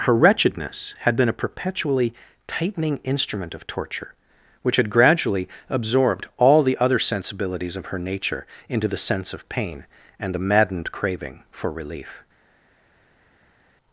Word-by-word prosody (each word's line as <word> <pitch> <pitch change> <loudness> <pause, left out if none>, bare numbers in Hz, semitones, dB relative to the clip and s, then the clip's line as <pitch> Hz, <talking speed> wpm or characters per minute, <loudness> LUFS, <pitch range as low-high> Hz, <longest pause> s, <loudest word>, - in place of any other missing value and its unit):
Her 120 - +5
wretchedness 115 - +3
had 120 - +3
been 125 -1 +4
a - - -5
perpetually 140 -10 -1 0.3
tightening 160 -5 -2
instrument 105 -10 -2
of - - -14
torture, - - -7 0.5
which - - +2
had 105 - +3
gradually 120 - +5 0.2
absorbed 130 +1 +1
all 145 +5 +7
the 130 -1 +2
other 125 +1 +3
sensibilities 95 -3 -2
of 95 - -8
her 95 - -5
nature 95 +2 -4 0.2
into 110 -3 -1
the 100 -2 -4
sense 95 0 +1
of - - -12
pain - - -6 0.3
and 95 - -4
the 90 - -3
maddened 95 -2 +2
craving 90 -9 -5
for - - -5
relief. 80 -2 -11
110 Hz, 140 wpm, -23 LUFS, 95-130 Hz, 0.5 s, all